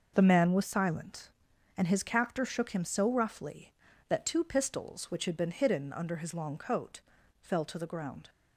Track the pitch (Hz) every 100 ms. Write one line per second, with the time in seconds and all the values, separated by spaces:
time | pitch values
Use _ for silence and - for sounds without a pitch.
0 | _ - 190 180 175 185 - 208 190 160
1 | 165 - - _ _ _ _ - 175 196
2 | - 233 240 - 247 - 233 190 170 -
3 | 208 254 220 - 147 156 - _ - _
4 | _ - - 330 330 269 269 - - -
5 | - 175 - 160 170 - 277 156 139 135
6 | 165 165 165 170 151 151 - 220 117 -
7 | _ _ _ _ - 175 151 170 165 170
8 | 143 - - _ _